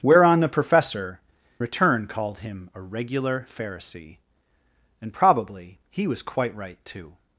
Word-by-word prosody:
Whereon 170 Hz, -1 st, +8 dB
the 160 Hz, -1 st, +2 dB
professor, 125 Hz, -, +1 dB, 0.4 s
return, 120 Hz, -2 st, +1 dB
called 105 Hz, -2 st, -7 dB
him 95 Hz, -5 st, -13 dB
a 95 Hz, -, -16 dB
regular 130 Hz, +6 st, -5 dB
Pharisee; 90 Hz, -8 st, -10 dB, 0.9 s
and 110 Hz, -, -11 dB
probably 95 Hz, -, +1 dB
he 195 Hz, +1 st, -4 dB
was -, -, -4 dB
quite 125 Hz, -4 st, -4 dB
right 95 Hz, -4 st, -13 dB
too. -, -, -15 dB
110 Hz, 130 wpm, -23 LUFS, 95-130 Hz, 0.9 s, Whereon